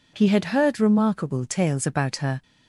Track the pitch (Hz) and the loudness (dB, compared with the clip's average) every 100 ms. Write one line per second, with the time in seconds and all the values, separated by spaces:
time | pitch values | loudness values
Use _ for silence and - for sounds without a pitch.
0 | _ - 208 208 170 254 294 - 214 208 | _ 0 2 4 0 0 0 2 2 4
1 | 214 202 151 131 127 - 170 139 151 143 | 2 -2 -4 -6 -6 -2 0 0 -2 -2
2 | 135 - 139 131 _ _ | -4 -4 -4 -6 _ _